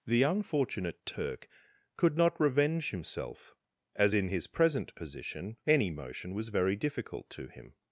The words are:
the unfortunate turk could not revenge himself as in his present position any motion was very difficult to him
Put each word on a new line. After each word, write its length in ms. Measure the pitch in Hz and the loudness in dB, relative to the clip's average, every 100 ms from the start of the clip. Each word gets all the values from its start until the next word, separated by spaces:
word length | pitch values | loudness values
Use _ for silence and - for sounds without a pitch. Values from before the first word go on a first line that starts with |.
the 180 | - 117 | 2 4
unfortunate 800 | 139 196 196 147 127 - 90 - | 4 2 0 0 0 0 -4 -4
turk 420 | - - 73 65 - - _ _ _ | -10 -4 -4 -4 -12 -20 _ _ _
could 220 | - 170 151 | 0 2 4
not 220 | 170 - | 2 4
revenge 520 | 147 131 147 165 - | 2 4 2 0 -2
himself 640 | 92 80 - 62 58 - _ _ _ _ | -4 -4 -6 -6 -8 -18 _ _ _ _
as 200 | - 104 | 2 4
in 160 | 104 95 | 4 0
his 200 | 95 - | -2 -4
present 460 | - 165 143 87 - | 2 2 2 -6 -8
position 640 | 78 69 - 78 92 117 - | -10 -8 -8 -8 -8 -4 2
any 240 | 151 98 | 2 2
motion 440 | 73 64 - 90 | -2 -8 -10 -6
was 160 | 98 113 | -6 -2
very 260 | 101 92 104 | 2 2 2
difficult 540 | 147 - - 62 - | -2 -4 -6 -10 -10
to 160 | - 65 | -12 -10
him 260 | - 58 _ _ | -12 -16 _ _